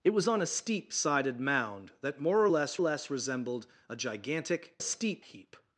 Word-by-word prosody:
It 185 - +7
was 200 -1 +2
on 225 -3 +4
a 170 - +1
steep 210 +2 -2
sided 135 -4 +2
mound 120 -8 0
that 140 +1 -4
more 180 +9 +4
or 205 - +7
less 150 -6 +2
less 155 -5 0
resembled 125 -3 -3 0.2
a 115 - -9
gigantic 160 - -3
steep 220 -6 -2
heap. - - -20
145 Hz, 175 wpm, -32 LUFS, 130-175 Hz, 0.2 s, It